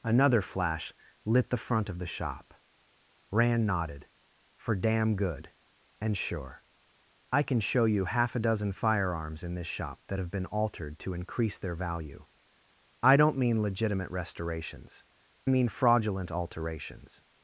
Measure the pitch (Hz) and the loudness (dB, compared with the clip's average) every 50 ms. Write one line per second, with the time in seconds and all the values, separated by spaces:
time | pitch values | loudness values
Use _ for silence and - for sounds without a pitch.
0 | - 117 113 123 139 143 123 107 - - - 95 90 85 80 78 - - - _ | 2 4 4 6 6 6 4 4 2 0 -2 -2 0 0 0 -2 -6 -10 -14 _
1 | - - _ _ _ 107 113 127 120 - - 117 - - 120 113 104 - 90 87 | -20 -20 _ _ _ 2 2 2 4 2 -2 -4 -2 0 0 0 0 -2 -4 -6
2 | 90 87 - - 85 73 65 - - _ - _ _ _ _ _ _ _ _ _ | -6 -8 -6 -4 -4 -4 -4 -8 -12 _ -20 _ _ _ _ _ _ _ _ _
3 | _ _ _ _ _ _ 98 110 117 120 120 117 113 104 92 85 85 76 73 71 | _ _ _ _ _ _ 2 2 4 4 4 2 2 2 2 0 0 -2 -6 -10
4 | - _ _ _ _ _ _ _ _ _ _ _ - - 110 92 92 110 110 113 | -14 _ _ _ _ _ _ _ _ _ _ _ -2 -2 0 2 2 2 2 4
5 | 110 110 107 95 101 90 73 67 - - _ _ _ _ _ _ _ _ _ _ | 2 2 2 2 0 -2 -2 -4 -10 -16 _ _ _ _ _ _ _ _ _ _
6 | 110 113 104 - - - 90 76 65 65 65 - _ _ _ _ _ _ _ _ | -2 -2 -2 -2 -2 -4 -4 -6 -6 -8 -12 -16 _ _ _ _ _ _ _ _
7 | _ _ _ _ _ _ - 139 143 - 135 117 104 - - 127 117 113 107 101 | _ _ _ _ _ _ -2 -2 0 2 0 0 0 0 2 2 4 4 4 2
8 | 92 87 107 120 120 120 - 123 110 113 113 104 104 101 92 - - 113 110 104 | 0 0 0 0 0 0 0 0 0 0 0 0 0 -4 -2 0 0 0 2 2
9 | 98 92 87 82 78 78 80 78 87 87 87 90 85 - - - 82 71 67 _ | 2 0 -2 -2 -4 -6 -6 -6 -6 -6 -4 -4 -6 -6 -6 -6 -6 -8 -8 _
10 | _ - 98 95 92 85 - 98 92 - - 107 107 107 - - 80 76 76 - | _ -6 -4 -4 -4 -4 -4 -6 -6 -4 -2 -2 -2 -2 -4 -8 -8 -10 -8 -8
11 | - 98 90 87 87 - - - 117 107 - - - 90 85 82 92 87 85 85 | -6 -6 -4 -4 -6 -6 -2 -2 -2 -2 -2 -4 -6 -6 -4 -4 -4 -4 -4 -4
12 | 80 73 71 - - _ _ _ _ _ _ _ _ _ _ _ _ _ _ _ | -6 -8 -12 -14 -18 _ _ _ _ _ _ _ _ _ _ _ _ _ _ _
13 | - 127 139 139 151 156 120 135 127 120 117 110 107 104 95 - 113 107 104 95 | 6 6 8 8 6 4 4 2 2 2 2 2 2 0 0 0 0 0 0 0
14 | 92 - 85 92 87 - - - 85 85 82 80 - - - 65 - - - - | -2 -2 -4 -6 -6 -6 -6 -6 -4 -4 -4 -4 -6 -8 -12 -14 -14 -14 -16 -16
15 | - _ _ _ _ _ _ _ _ 135 131 131 123 113 - - 131 120 117 120 | -18 _ _ _ _ _ _ _ _ 2 2 4 2 0 0 2 4 6 6 6
16 | 104 107 95 95 90 82 80 87 87 - - 82 80 82 82 78 - - 60 55 | 4 0 -2 -2 -4 -2 -2 -4 -4 -4 -4 -4 -4 -4 -4 -6 -10 -12 -14 -16
17 | 69 69 - - _ _ _ _ | -14 -16 -16 -16 _ _ _ _